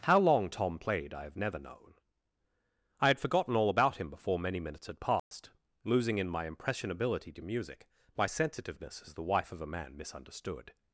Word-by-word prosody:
How 180 +3 +9
long 150 - +6
Tom 90 -3 -2
played 70 - -2
I 70 -1 -8
have 75 0 -13
never 100 -3 -2
known. 70 -2 -17 1.1
I 140 - +7
had 140 -1 +6
forgotten 175 -8 +2
all 110 -2 +5
about 100 - +5
him - - -6
before 95 -2 -2
many 90 +1 -2
minutes 75 -3 -9
had - - -11
passed, - - -2 0.3
losing 115 -2 +3
in 95 -2 0
my 85 -2 -3
impressionability 80 - -2
to 85 - -14
music 110 +6 -6 0.3
my - - +4
sensitiveness - - -3
as - - -16
the - - -8
wife 95 +4 +1
of 90 - -10
a 80 - -6
man 75 -3 -8
misunderstood. 75 - -10
95 Hz, 185 wpm, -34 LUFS, 80-115 Hz, 1.1 s, How